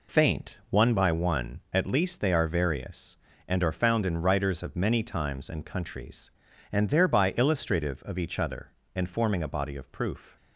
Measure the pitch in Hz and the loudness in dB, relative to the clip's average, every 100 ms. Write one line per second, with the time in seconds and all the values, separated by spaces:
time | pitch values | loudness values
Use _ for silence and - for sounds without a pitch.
0 | _ 156 147 80 - - _ 98 120 107 | _ 2 4 0 -6 -18 _ 4 4 4
1 | 92 82 87 73 58 73 _ 95 67 123 | 4 2 2 0 -2 -10 _ -2 0 0
2 | 180 - 98 87 82 85 87 73 62 - | 0 -2 2 2 2 2 0 -2 -6 -10
3 | - - _ _ - 92 85 80 117 113 | -12 -14 _ _ -2 0 2 2 2 2
4 | 92 82 87 98 98 85 80 87 101 117 | 0 0 2 2 2 -2 -6 -2 0 0
5 | - 87 73 67 - 78 - 92 85 69 | -2 -4 -4 -4 -8 -8 -6 -6 -6 -10
6 | 62 - - _ _ - - 104 104 147 | -10 -12 -12 _ _ -20 -4 -2 2 2
7 | 180 117 95 - 135 151 - 90 73 65 | 4 4 2 2 2 0 0 0 0 -4
8 | - 92 82 - 80 64 - _ _ 95 | -6 -4 -4 -2 -4 -4 -12 _ _ -4
9 | 87 - 113 95 78 76 69 69 - - | -4 0 0 0 -2 -4 -4 -6 -12 -6
10 | 113 71 - _ _ | -6 -6 -14 _ _